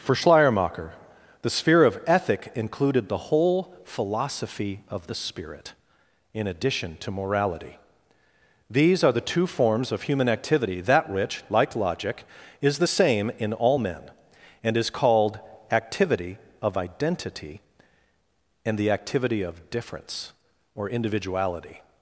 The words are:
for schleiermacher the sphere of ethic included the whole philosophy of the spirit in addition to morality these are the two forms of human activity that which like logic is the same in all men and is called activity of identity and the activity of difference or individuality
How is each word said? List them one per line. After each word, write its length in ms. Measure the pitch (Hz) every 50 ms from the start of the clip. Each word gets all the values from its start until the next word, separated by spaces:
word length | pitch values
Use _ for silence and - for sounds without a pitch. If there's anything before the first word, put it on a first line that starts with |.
for 140 | - - 131
schleiermacher 760 | - - 175 165 156 151 135 113 98 90 85 - - 82 80 - - - - - _ _ _ _ _ -
the 60 | -
sphere 320 | - - - 160 160 170 156
of 180 | 117 95 - -
ethic 440 | 160 170 185 - - 107 - - - -
included 520 | - 110 110 - - 139 139 131 127 104
the 220 | 90 104 90 - -
whole 460 | 156 151 165 180 180 185 185 - - - -
philosophy 960 | - - - 110 98 104 110 135 143 - - 127 107 - - 104 101 98 98 - _
of 160 | 104 95 -
the 80 | - -
spirit 600 | - - - - - 82 78 76 71 - - - _ _ _ _ _ _ _ _ _ _ _ _
in 140 | 110 107
addition 500 | 98 87 82 - 135 131 - - 85 80 -
to 100 | - 120
morality 640 | 95 98 98 95 104 101 101 101 85 80 - 71 - - _ _ _ _ _ _ _ _ _ _ _ _ _ _ _ _ _
these 360 | _ 107 135 151 175 190 175 170
are 80 | 143
the 100 | 117 120
two 240 | - - - 175 180
forms 460 | 175 - - 127 113 110 117 131 -
of 120 | - 101 -
human 240 | - 143 139 127
activity 540 | 123 113 110 - - 156 151 120 98 92 90
that 300 | 90 107 131 156 - -
which 320 | 98 95 101 - - - - -
like 240 | 101 110 135 - -
logic 480 | 117 101 90 82 - - 98 - - - _ - - - - - _
is 180 | - 143 143 143
the 80 | 175
same 480 | 165 - - 190 151 117 104 101 117 - -
in 140 | 117 104
all 240 | 110 - 120 123 139
men 360 | 139 110 92 82 73 67 - - _ _ _ _ _ - - - _ -
and 140 | 113 113
is 140 | 117 113 -
called 480 | - - 143 123 113 110 107 107 107 - - - - - - _
activity 640 | 113 113 - - - - 196 170 131 87 87 90 95 - - - _ _
of 160 | - 107 90
identity 840 | 95 90 87 - - 143 160 175 - - 92 - - - 76 76 101 _ _ _ _ _ _ _ _ _ _ _ _ _ _ _ _ _ _ _ _ _
and 140 | 117 110
the 140 | 104 104 104
activity 500 | 104 95 - - - 135 123 120 117 104
of 260 | 92 85 82 85 82 _
difference 600 | - 120 - - - - - - - - - - _ _ _ _ _ _ _ _ _
or 120 | 107 101
individuality 960 | 98 123 117 113 107 104 107 92 95 92 95 98 92 87 82 80 - - - _ _ _ _